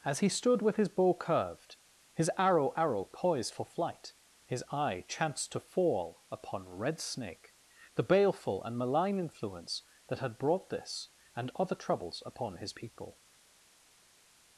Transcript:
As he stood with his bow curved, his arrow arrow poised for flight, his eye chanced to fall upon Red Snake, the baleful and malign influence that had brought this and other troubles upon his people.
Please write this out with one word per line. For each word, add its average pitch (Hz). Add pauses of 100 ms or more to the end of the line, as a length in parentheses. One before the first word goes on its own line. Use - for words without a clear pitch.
As 143
he 202
stood 240
with 214
his 208
bow 185
curved, 104 (360)
his 165
arrow 175
arrow 131
poised 151
for -
flight, - (320)
his 127
eye 123
chanced -
to 127
fall 110
upon 95
Red 117
Snake, - (380)
the 147
baleful 170
and 117
malign 156
influence 98 (240)
that 120
had 117
brought 165
this - (260)
and 123
other 180
troubles 104
upon 101
his 95
people. - (1400)